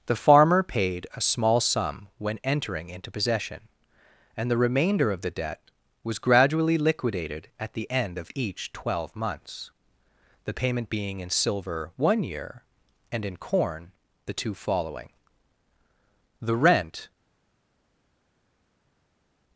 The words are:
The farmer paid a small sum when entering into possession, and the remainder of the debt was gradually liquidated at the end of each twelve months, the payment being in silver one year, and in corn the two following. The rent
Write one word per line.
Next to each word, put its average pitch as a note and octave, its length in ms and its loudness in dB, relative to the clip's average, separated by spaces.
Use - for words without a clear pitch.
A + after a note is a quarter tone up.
The A#2+ 80 2
farmer D#3 480 8
paid F#2 420 -2
a - 60 -6
small A2+ 380 2
sum G2 580 -2
when G#2+ 260 -4
entering G#2 460 -4
into F#2 220 -12
possession, A2 500 -2
and A#2 140 -2
the A#2+ 80 4
remainder C3 540 2
of F#2+ 100 -4
the F2+ 100 -4
debt D#2+ 300 -6
was A2+ 160 -4
gradually C#3+ 580 4
liquidated F#2+ 720 -2
at - 160 -8
the - 160 -6
end G#2+ 260 -2
of E2+ 160 -8
each A#2 380 -6
twelve F2 420 -4
months, - 580 -8
the - 80 -4
payment B2 340 -2
being G2+ 320 -4
in F2+ 100 -8
silver F2+ 680 -2
one F#3 260 2
year, D2+ 400 -8
and A2 140 -4
in F#2 100 -6
corn F2 560 -2
the G2+ 100 -8
two G#2+ 200 -4
following. D#2+ 560 -4
The A2+ 160 0
rent A#2+ 540 2